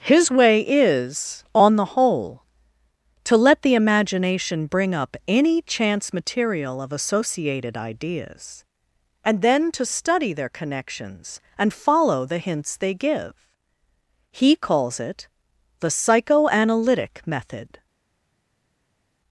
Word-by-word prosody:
His 315 +2 +5
way 235 -4 +6
is, 150 - 0
on 210 0 +7
the 200 -3 -1
whole, 255 -2 0 0.8
to 230 - +4
let 285 +6 +6
the 270 -3 +3
imagination 185 -6 0
bring 185 +3 -1
up 130 -5 -6
any 305 - +2
chance 210 -8 -2
material 175 - -4
of 135 - -12
associated 145 - -4
ideas 115 - -10 0.6
and 215 -2 0
then 280 +8 +3
to 255 - -4
study 285 - -1
their 140 -5 -7
connections 130 - -11 0.2
and 205 +1 0
follow 295 - +1
the 170 +6 -5
hints 165 -4 -6
they 190 0 -3
give. 290 +11 -4 1.0
He 275 +4 +4
calls 130 - -2
it - - -11 0.5
the 165 - -2
psychoanalytic 230 - +2
method. - - -10
205 Hz, 110 wpm, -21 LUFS, 150-255 Hz, 1.0 s, on